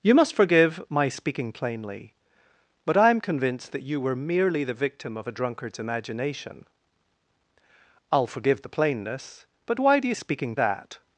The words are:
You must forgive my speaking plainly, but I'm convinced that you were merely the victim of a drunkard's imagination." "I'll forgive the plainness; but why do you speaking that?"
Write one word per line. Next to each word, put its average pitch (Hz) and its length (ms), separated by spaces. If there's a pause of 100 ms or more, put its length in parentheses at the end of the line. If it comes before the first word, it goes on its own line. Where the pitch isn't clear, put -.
You 220 120
must 311 200
forgive 165 540
my 147 200
speaking 127 420
plainly, 107 600 (760)
but 160 100
I'm 226 240
convinced 131 500
that 139 120
you 143 180
were 131 140
merely 165 480
the 123 100
victim 135 420
of 110 120
a 123 40
drunkard's 120 460
imagination." 117 880 (1500)
"I'll 139 140
forgive 120 380
the - 120
plainness; 131 680 (220)
but 233 100
why 277 220
do 262 80
you 240 80
speaking 131 420
that?" 104 440 (200)